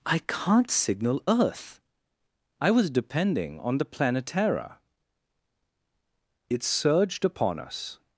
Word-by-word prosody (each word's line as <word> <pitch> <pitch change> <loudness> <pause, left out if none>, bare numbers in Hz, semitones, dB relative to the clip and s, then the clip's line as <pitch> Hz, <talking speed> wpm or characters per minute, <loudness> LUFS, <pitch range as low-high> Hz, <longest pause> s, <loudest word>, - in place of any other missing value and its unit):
I 165 - +2
can't 225 +9 +2
signal 120 +7 +1
Earth! 230 +4 0 0.8
I - - +4
was 220 -8 +4
depending 125 - -2
on 125 +3 -1
the 155 - 0
Planetara!" 140 - -2 1.7
It 120 0 -2
surged 180 +9 +2
upon 185 - -1
us. - - -9
155 Hz, 105 wpm, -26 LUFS, 125-200 Hz, 1.7 s, I